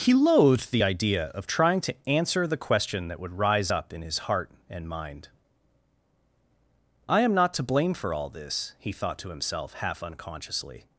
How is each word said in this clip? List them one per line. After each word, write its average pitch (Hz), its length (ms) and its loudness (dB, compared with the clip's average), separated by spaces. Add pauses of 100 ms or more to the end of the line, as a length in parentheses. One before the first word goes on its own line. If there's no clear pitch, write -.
He 254 140 6
loathed 262 560 6
the 113 120 4
idea 98 440 2 (100)
of 98 100 -6
trying 175 360 2
to - 140 -6 (120)
answer 165 400 0
the 151 100 -2
question 101 520 -2
that 82 100 -8
would 87 140 -10
rise 101 400 2
up 82 240 -2
in 82 80 -10
his 80 160 -8
heart 95 320 -2 (180)
and 85 180 -10
mind. 78 440 -10 (1800)
"I 196 140 4
am 233 120 4
not 180 200 4
to - 80 -2
blame 143 320 2
for 92 180 -4
all 73 160 -4
this," 71 500 -8
he - 140 -6
thought 90 280 -6
to 95 100 -12
himself, 78 460 -8
half 87 280 -6
unconsciously. 78 840 -12 (140)